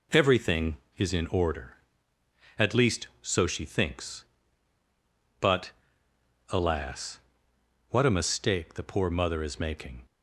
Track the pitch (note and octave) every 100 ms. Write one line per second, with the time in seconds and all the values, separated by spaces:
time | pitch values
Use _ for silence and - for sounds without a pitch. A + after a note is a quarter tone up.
0 | _ D#3 C#3 A#2+ - E2 D#2+ D#2 _ -
1 | F#2 F2+ D#2+ F#2+ E2 D2+ - - _ _
2 | _ _ _ _ - - G#2 A2 A#2+ -
3 | - _ - - F2 - E2+ - E2 -
4 | - - _ _ _ _ _ _ _ _
5 | _ _ _ _ G#2 F#2 - _ _ _
6 | _ _ _ _ _ F#2+ E2+ D#2 C2+ C2+
7 | - - _ _ _ _ _ _ _ A#2
8 | C3+ F#2 D#2+ - A#2 F#2 E2 - - G2+
9 | F#2 F2 F2 D#2+ D#2 - D#2+ D2+ - B1
10 | - _